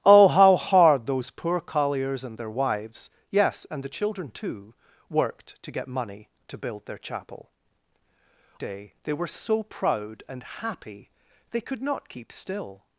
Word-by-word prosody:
Oh, 200 0 +12
how 190 0 +9
hard 165 - +6
those 130 -1 -2
poor 175 +3 -2
colliers 135 -4 -1
and 120 -3 -10
their 115 -2 -6
wives, 110 -2 -3 0.2
yes, 205 +1 +2
and 145 -3 -7
the 135 - -7
children 195 - -4
too, 105 +1 -8 0.4
worked - - -2
to - - -11
get - - -6
money 110 -5 -7 0.2
to - - -10
build - - -8
their - - -8
chapel. - - -10 1.1
Day 100 +1 -9
they 150 - -2
were 170 +3 -3
so 220 -1 -1
proud 110 - -3
and 130 -2 -10
happy 160 - -9 0.4
they 235 - -1
could 265 +2 -7
not 285 0 -3
keep 120 -2 -14
still. 100 - -7
135 Hz, 155 wpm, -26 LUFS, -, 1.1 s, Oh